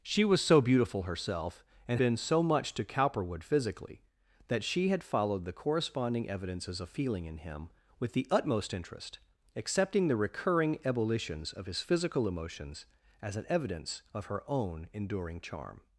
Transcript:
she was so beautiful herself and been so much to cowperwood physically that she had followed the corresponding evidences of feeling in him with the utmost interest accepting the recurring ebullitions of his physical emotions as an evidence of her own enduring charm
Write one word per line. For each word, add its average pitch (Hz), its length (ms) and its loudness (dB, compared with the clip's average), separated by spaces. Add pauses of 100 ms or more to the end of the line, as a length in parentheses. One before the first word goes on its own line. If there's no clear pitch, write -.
she - 220 4
was 190 160 6
so 156 200 10
beautiful 120 420 4
herself 87 600 -4 (240)
and 120 120 0
been 120 220 4
so 160 240 2
much 160 320 2
to 113 100 -4
cowperwood 95 580 0
physically - 600 -2 (460)
that 113 160 -2
she 185 260 0
had 185 120 0
followed 104 440 0
the 90 80 -6
corresponding 123 760 -2
evidences 92 520 -6
of 87 100 -8
feeling 117 340 -2
in 80 140 -10
him 78 320 -10 (280)
with 120 140 -4
the 131 180 0
utmost 123 440 2
interest - 460 -10 (360)
accepting 190 520 2
the 127 80 4
recurring 156 680 2
ebullitions 113 680 -2
of 92 120 -10
his 92 140 -6
physical 165 480 0
emotions 82 560 -6 (380)
as 104 140 -6
an 110 120 -6
evidence 110 540 -2 (100)
of 107 140 -6
her 101 200 -4
own 90 460 -2
enduring 92 480 -6
charm 53 400 -12 (180)